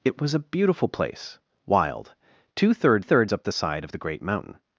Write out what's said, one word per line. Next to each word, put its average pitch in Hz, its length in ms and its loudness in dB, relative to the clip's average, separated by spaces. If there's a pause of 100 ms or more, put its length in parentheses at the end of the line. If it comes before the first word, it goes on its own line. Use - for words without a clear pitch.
It - 160 0
was 147 140 -2
a 156 60 0
beautiful 175 480 0
place - 500 -6 (280)
wild, 73 480 0 (420)
two 214 160 4
thirds 113 340 2
thirds 113 320 2
up 98 120 -2
the 98 100 -2
side 78 320 -4
of - 80 -14
the - 60 -10
great 80 240 -6
mountain. 85 380 -6 (200)